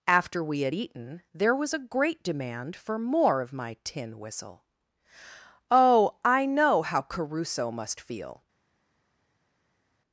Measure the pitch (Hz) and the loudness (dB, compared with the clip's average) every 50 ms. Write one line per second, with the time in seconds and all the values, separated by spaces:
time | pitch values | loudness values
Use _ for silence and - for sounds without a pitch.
0 | _ - 180 180 175 - - 175 160 151 151 143 139 135 143 190 233 - _ 127 | _ 4 4 4 2 0 -6 -6 -4 -2 -2 -2 0 -2 -2 -4 -6 -8 _ -14
1 | 117 123 151 175 _ _ _ 156 196 226 254 269 302 285 - 302 262 233 - 254 | -14 -14 -16 -18 _ _ _ 0 2 2 2 2 -2 -4 -4 -8 -8 -4 -2 0
2 | 277 330 320 _ _ 180 160 143 131 123 117 120 123 180 185 - - - 220 220 | 0 0 -2 _ _ -4 -4 -4 -4 -6 -8 -8 -10 -10 -12 -12 -8 -6 -6 -4
3 | 226 240 277 330 320 220 143 131 127 120 135 135 123 117 113 _ _ - - 151 | -4 -2 2 4 4 4 4 2 -2 -4 -8 -10 -8 -10 -10 _ _ -10 -10 -8
4 | 120 113 110 107 107 110 - - 107 104 90 87 _ _ _ _ _ _ _ _ | -10 -10 -12 -12 -14 -12 -12 -12 -14 -14 -20 _ _ _ _ _ _ _ _ _
5 | _ _ - - - - - - - - _ _ _ _ 240 254 254 254 247 226 | _ _ -20 -20 -20 -20 -20 -20 -20 -20 _ _ _ _ 6 6 8 8 8 6
6 | 202 - _ _ - 240 254 269 277 277 277 294 302 294 233 160 156 156 165 139 | 6 4 _ _ 0 2 2 2 2 0 2 2 4 4 4 2 2 0 -4 -4
7 | 135 _ - 180 160 143 156 160 165 - - - 123 117 113 117 107 104 - - | -4 _ -6 -6 -6 -4 -4 -6 -6 -4 -4 -4 -4 -4 -4 -6 -8 -8 -10 -12
8 | - - 123 101 78 64 60 - _ _ _ _ _ _ _ _ _ _ _ _ | -10 -10 -10 -10 -10 -12 -14 -16 _ _ _ _ _ _ _ _ _ _ _ _
9 | _ _ _ _ _ _ _ _ _ _ _ _ _ _ _ _ _ _ _ _ | _ _ _ _ _ _ _ _ _ _ _ _ _ _ _ _ _ _ _ _
10 | _ _ | _ _